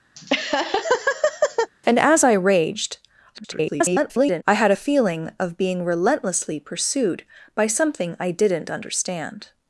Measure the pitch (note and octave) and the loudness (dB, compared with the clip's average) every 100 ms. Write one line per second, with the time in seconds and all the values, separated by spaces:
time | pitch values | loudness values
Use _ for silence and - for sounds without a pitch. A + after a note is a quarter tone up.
0 | _ - - - - C#4 E4 G4+ C5 B4+ | _ -20 -4 -4 -2 -4 -2 -4 0 0
1 | C#5 - D5+ - D5 - A4+ _ - A#3 | 0 0 -2 0 0 0 -4 _ 2 4
2 | C#4 D#4+ C4 G#3 F#3 F#3+ D#3 - - - | 6 6 6 4 4 2 0 -4 -8 -10
3 | _ _ _ - G#3+ - D#3 D3 F3 F3+ | _ _ _ -20 -12 -4 -4 0 0 2
4 | D4 A#3 C#4+ E3 - G#3 G#3+ G3 - C#4+ | 0 0 0 2 0 2 4 2 2 2
5 | G#3+ E3 E3 - F#3 E3+ F#3+ F3+ F3 E3+ | 2 -2 -8 -6 -6 -2 -4 -2 -2 0
6 | G3 D4+ F#3+ E3+ - D#3 - E3+ - C#4 | 0 0 -2 -4 -6 -10 -8 -6 -4 0
7 | A3 - - - - - G#3+ - D#4 D4 | -2 -2 -10 -20 -8 -2 0 2 0 -2
8 | F3 - F3+ E3+ G#3 E3 - D#3+ - - | -6 -4 -6 2 2 2 -4 -10 -6 -6
9 | - F3 C3 G#3 - _ | -6 -6 -10 -12 -20 _